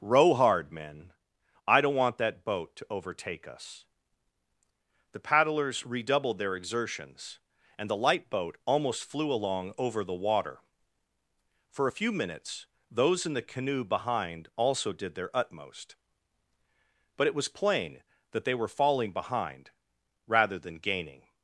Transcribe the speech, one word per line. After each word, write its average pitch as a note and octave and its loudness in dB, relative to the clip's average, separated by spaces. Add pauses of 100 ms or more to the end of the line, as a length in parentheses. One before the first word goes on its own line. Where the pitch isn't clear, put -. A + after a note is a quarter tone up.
"Row C#3 8
hard, G2 4
men. D#2 -14 (540)
I A#2+ 8
don't C#3+ 2
want B2+ 2
that A2 -2
boat F#2 -4
to - -14
overtake F#2 -8
us." - -18 (1300)
The - -14
paddlers D3+ 2
redoubled B2 0
their G2 0
exertions, F2+ -6 (400)
and G#2 -8
the G#2 2
light C#3 2
boat F2 -2
almost C3+ 0
flew D3+ -2
along G2 -2
over A2+ -2
the F2+ -4
water. F#2+ 0 (1080)
For C#3 -2
a B2 -2
few A3 -2
minutes F#2 -6 (240)
those D#3 2
in D#3 -2
the A#2+ -2
canoe C3 -4
behind F#2+ -2
also A#2+ 0
did F2+ -8
their F#2 -8
utmost; D#2 -6 (1200)
but C#3+ 2
it C#3 0
was C#3+ -4
plain G2+ -2 (300)
that A2+ -4
they B2+ 0
were A2+ -2
falling C3+ 2
behind, E2+ -6 (540)
rather A2 4
than E2 -10
gaining. D#2+ -6 (160)